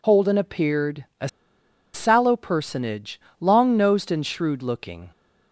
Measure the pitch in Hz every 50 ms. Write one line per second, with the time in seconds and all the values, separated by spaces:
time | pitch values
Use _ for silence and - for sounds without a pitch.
0 | - 220 208 196 196 196 202 202 190 _ - - 160 147 147 147 147 147 147 143
1 | 127 _ _ _ 135 139 _ _ _ _ _ _ _ _ _ _ _ _ - -
2 | - 226 220 240 247 247 240 233 - - 180 156 147 - - 135 123 113 107 104
3 | 104 - - _ _ _ _ _ 165 185 202 233 254 254 240 214 202 202 202 202
4 | - - 180 156 147 - - - 170 156 147 127 127 123 120 - - 98 87 85
5 | 87 87 _ _ _ _ _ _ _ _